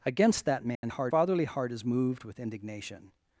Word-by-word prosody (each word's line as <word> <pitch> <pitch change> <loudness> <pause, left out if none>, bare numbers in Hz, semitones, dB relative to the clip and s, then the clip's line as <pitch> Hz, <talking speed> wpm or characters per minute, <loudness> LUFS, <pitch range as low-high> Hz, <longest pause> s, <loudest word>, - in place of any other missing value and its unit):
Against 205 - +4
that 130 -3 +1
man 120 -1 -4
heart 130 +4 -3
fatherly 165 +4 +3
heart 130 -3 -3
is 115 -1 -8
moved 125 +1 0
with 110 0 -15
indignation. 105 -3 -10
125 Hz, 175 wpm, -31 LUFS, 110-135 Hz, -, Against